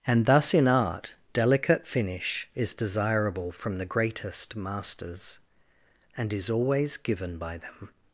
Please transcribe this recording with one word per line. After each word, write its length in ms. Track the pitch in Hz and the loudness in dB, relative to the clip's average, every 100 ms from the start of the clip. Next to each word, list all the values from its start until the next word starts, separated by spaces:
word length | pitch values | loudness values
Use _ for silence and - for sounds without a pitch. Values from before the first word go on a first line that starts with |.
And 200 | - 117 | 4 4
thus 280 | 113 143 147 | 6 6 6
in 140 | 175 131 | 4 6
art, 460 | 127 98 90 - - _ | 4 2 -2 -10 -20 _
delicate 540 | - 117 135 151 165 - | 0 4 2 4 0 0
finish 600 | 135 98 95 - - - | -2 -2 -4 -6 -6 -8
is 180 | - 110 | -4 -4
desirable 760 | - 107 101 107 110 107 92 87 | -2 -2 0 2 2 0 -2 -6
from 260 | - 110 95 | -6 -6 -4
the 80 | |
greatest 720 | 92 113 113 110 101 - - 110 | -2 0 0 -2 -8 -8 -8 -8
masters, 840 | 95 101 - - 87 90 - - _ _ _ _ _ _ _ - | -6 -4 -6 -8 -10 -10 -14 -18 _ _ _ _ _ _ _ -6
and 160 | 110 | -4
is 180 | 104 95 | -4 -2
always 480 | 113 127 139 147 - | 0 2 0 0 -4
given 400 | - 95 90 85 | -4 -2 -4 -6
by 200 | 82 82 | -8 -8
them. 320 | - - - _ _ | -12 -16 -20 _ _